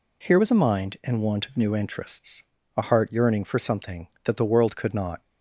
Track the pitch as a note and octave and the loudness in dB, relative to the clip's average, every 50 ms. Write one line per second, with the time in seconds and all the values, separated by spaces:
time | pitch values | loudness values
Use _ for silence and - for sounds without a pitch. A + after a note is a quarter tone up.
0 | _ _ _ _ - - F3+ F#3 A3 A3 B3 G#3+ D#3+ A#2 G#2 F#2+ F#2+ G2 - - | _ _ _ _ 0 2 4 4 4 4 4 4 4 4 2 0 -2 -6 -8 -10
1 | - - B2 A2 G#2+ G#2+ G#2 G#2 - - - - A2+ G#2 G#2+ G#2+ G#2 - - - | -6 -4 -2 0 0 0 0 -2 -4 -4 -2 -2 0 0 0 -2 -2 -4 -6 -10
2 | - - - - _ - - - _ _ _ _ _ _ _ - G#2 - A#2+ A2+ | -8 -8 -10 -10 _ -8 -8 -8 _ _ _ _ _ _ _ -6 0 2 2 2
3 | G#2+ - G#2+ A2+ A#2+ A#2+ A2 G#2 G2 - - A#2+ - - A2+ G2 - - F2+ F2 | 2 0 0 0 2 2 2 0 -2 -2 -2 -2 0 0 -2 -4 -4 -10 -10 -12
4 | E2+ _ _ _ _ - A2 - A#2 G#2 A2+ A#2 A#2 A2 - - - G#2+ G2+ G#2+ | -12 _ _ _ _ -4 -2 0 0 2 4 4 4 2 0 -4 -6 -4 -4 -4
5 | F#2+ F2+ E2 - _ _ _ _ | -4 -6 -8 -12 _ _ _ _